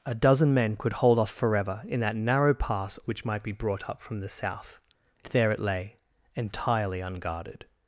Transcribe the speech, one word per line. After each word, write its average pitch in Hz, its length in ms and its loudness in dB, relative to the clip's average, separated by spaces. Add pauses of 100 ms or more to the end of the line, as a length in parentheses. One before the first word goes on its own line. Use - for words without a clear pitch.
A 123 120 -4
dozen 135 400 6
men 110 220 2
could 117 160 -2
hold 120 260 6
off 107 100 2
forever 101 560 0
in 143 140 -4
that 110 160 0
narrow 135 400 2
pass 98 460 -4
which - 240 -8
might 107 180 -2
be 110 80 -6
brought 101 380 -4
up - 100 -10
from 107 220 -8
the 98 80 -8
south; - 500 -6 (460)
there 113 260 4
it 107 100 -2
lay 98 380 -4 (360)
entirely 107 680 -2
unguarded. 87 680 -8 (200)